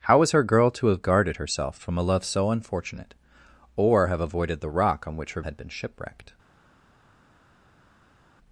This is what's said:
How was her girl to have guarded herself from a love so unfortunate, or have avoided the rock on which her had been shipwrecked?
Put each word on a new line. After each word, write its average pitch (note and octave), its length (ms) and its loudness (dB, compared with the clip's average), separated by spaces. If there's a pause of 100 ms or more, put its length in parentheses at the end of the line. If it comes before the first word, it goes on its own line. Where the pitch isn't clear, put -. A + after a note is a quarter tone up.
How C3 120 6
was D#3 140 4
her D3+ 120 4
girl A#2 280 4
to - 160 -2
have F#2+ 160 2
guarded F#2 340 2
herself D2 420 -6
from F2 200 -6
a F2 40 0
love F2+ 220 0
so G2 280 -2
unfortunate, - 640 -8 (600)
or G2+ 320 4
have E2+ 140 -2
avoided E2 400 -4
the D#2 80 -6
rock F2 360 0
on D#2 120 -8
which D2+ 160 -10
her E2 80 -8
had D2+ 180 -10
been - 100 -14
shipwrecked? - 640 -14 (2250)